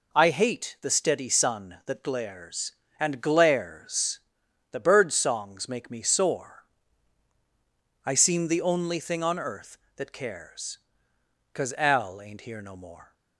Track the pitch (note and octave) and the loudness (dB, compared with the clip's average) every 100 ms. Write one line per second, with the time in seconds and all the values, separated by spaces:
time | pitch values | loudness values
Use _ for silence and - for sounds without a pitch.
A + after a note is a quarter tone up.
0 | _ D3 E3 C#3+ A#3 F#3 - - C#3 - | _ 4 4 4 0 0 -10 -10 -2 0
1 | E3 C#3 B2+ - C#3 A2 F#2+ E2 - C3+ | 0 0 0 0 0 -2 -12 -14 -8 -6
2 | - B2+ G#2+ F#2+ E2+ - - _ _ _ | -4 -4 -6 -12 -12 -10 -10 _ _ _
3 | D3+ C3 D3+ D#3+ E3 C3 F2 D#2+ - - | -4 -2 2 6 8 6 0 -14 -8 -4
4 | - - _ _ _ _ _ - D#3+ G#3 | -4 -6 _ _ _ _ _ -2 6 6
5 | F3+ - D3 A2+ G2+ G2 - B2 - A#2 | 6 2 0 -2 -6 -12 -8 -8 -8 -6
6 | G#2+ - F#3 G#2 - - _ _ _ _ | 0 2 2 0 -8 -20 _ _ _ _
7 | _ _ _ _ _ _ _ _ _ _ | _ _ _ _ _ _ _ _ _ _
8 | - C#3 - F3 E3 E3+ F3+ F3 E3+ E3+ | -2 2 2 2 0 0 0 0 -2 -4
9 | - E3+ E3 F3 C3+ G2 - - _ - | -4 -2 -2 -2 -6 -10 -16 -20 _ -12
10 | C3+ - B2 F2+ D#2 - - - _ _ | -10 -8 -10 -10 -16 -14 -12 -14 _ _
11 | _ _ _ _ _ - B2+ C#3+ D3+ C3+ | _ _ _ _ _ -6 -6 0 2 2
12 | G2 G2 G#2 G#2 - A2 G2 F#2 F2+ E2+ | 0 -12 -16 -16 -12 -12 -12 -14 -16 -18
13 | - _ _ | -20 _ _